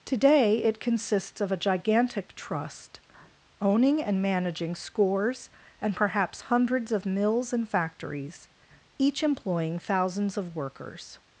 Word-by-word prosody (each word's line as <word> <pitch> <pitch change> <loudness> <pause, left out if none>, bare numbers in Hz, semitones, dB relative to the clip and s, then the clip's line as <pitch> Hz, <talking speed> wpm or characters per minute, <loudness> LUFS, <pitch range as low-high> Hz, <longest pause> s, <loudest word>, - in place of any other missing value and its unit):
Today 260 -4 +5
it 220 -1 +1
consists 230 -4 -1
of 200 -1 -1
a 190 - +1
gigantic 215 +7 +1
trust, - - -9 0.6
owning 250 +10 +4
and 195 -5 0
managing 180 -3 -1
scores 205 +6 -1 0.3
and 210 -3 -2
perhaps 200 -2 0
hundreds 245 -1 +1
of 205 -3 -1
mills 210 +6 0
and 230 -2 -1
factories, 160 -5 -4 0.5
each 280 +2 +1
employing 175 - -1
thousands 195 +1 -1
of 175 -4 -5
workers. 135 -4 -10
205 Hz, 120 wpm, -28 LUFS, 185-235 Hz, 0.6 s, Today